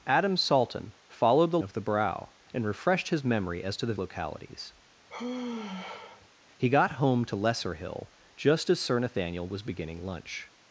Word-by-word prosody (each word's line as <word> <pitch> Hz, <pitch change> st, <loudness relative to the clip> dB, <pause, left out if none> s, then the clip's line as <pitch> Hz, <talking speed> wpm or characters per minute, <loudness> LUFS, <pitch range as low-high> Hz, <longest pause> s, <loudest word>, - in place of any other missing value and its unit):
Adam 195 Hz, -2 st, +4 dB
Salton 140 Hz, -8 st, +2 dB
followed 165 Hz, +1 st, +5 dB
the 175 Hz, -, +3 dB
of 100 Hz, -11 st, -3 dB
the 110 Hz, -, -4 dB
Brow, 105 Hz, +1 st, -1 dB, 0.2 s
and 125 Hz, -3 st, -2 dB
refreshed 180 Hz, -, +1 dB
his 160 Hz, -6 st, -1 dB
memory 95 Hz, -8 st, -1 dB
as 95 Hz, +1 st, -4 dB
to 125 Hz, -, -3 dB
the 115 Hz, -, -1 dB
localities. 90 Hz, -1 st, -8 dB, 1.9 s
He 125 Hz, -, +2 dB
got 140 Hz, +3 st, +6 dB
home 130 Hz, -4 st, +3 dB
to 115 Hz, -, -5 dB
Lesser 115 Hz, +3 st, 0 dB
Hill -, -, -10 dB, 0.2 s
just 155 Hz, +6 st, +3 dB
as 180 Hz, -2 st, +5 dB
Sir 130 Hz, -8 st, +1 dB
Nathaniel 90 Hz, -8 st, -3 dB
was 100 Hz, +1 st, -7 dB
beginning 85 Hz, -2 st, -8 dB
lunch. 95 Hz, -4 st, -9 dB
115 Hz, 155 wpm, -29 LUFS, 95-145 Hz, 1.9 s, got